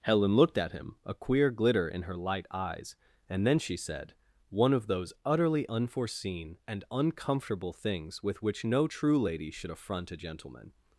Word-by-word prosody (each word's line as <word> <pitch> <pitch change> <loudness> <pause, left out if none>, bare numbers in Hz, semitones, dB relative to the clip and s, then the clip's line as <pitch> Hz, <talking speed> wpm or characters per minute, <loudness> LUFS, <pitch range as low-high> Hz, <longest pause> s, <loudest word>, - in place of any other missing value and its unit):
Helen 105 -2 +4
looked - - +7
at - - 0
him, - - -12
a - - -5
queer 140 +2 +3
glitter 115 -5 +3
in 90 +3 -6
her 95 +1 -8
light 95 +1 -3
eyes, 95 0 -6 0.3
and 95 +3 -1
then 145 +5 +6
she 90 - -4
said 85 - -8 0.3
one 120 +7 +5
of 120 -6 +1
those 90 -4 -2
utterly 155 -1 +3
unforeseen 110 - -4
and 100 -3 -6
uncomfortable 130 - -1
things 85 -3 -5
with 100 -1 -3
which 105 +1 -2
no 130 +7 +4
true 150 -2 +3
lady 80 -4 -3
should - - -9
affront 90 0 -7
a 85 - -9
gentleman. 80 0 -13
105 Hz, 175 wpm, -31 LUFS, 90-130 Hz, 0.3 s, looked